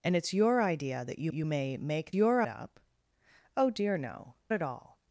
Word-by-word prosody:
"And 175 +2 +2
it's 170 +2 0
your 230 +5 +5
idea 145 - -1
that - - -9
you 160 +3 -2
you 155 +1 -3
may 140 -4 -2
make 150 +3 -4
your 230 +4 +5
up?" - - -12 0.8
"Oh 265 -1 +5
dear, 205 -3 0
no; 125 -2 -10 0.2
at 215 - 0
all. - - -8
165 Hz, 190 wpm, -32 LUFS, 140-210 Hz, 0.8 s, your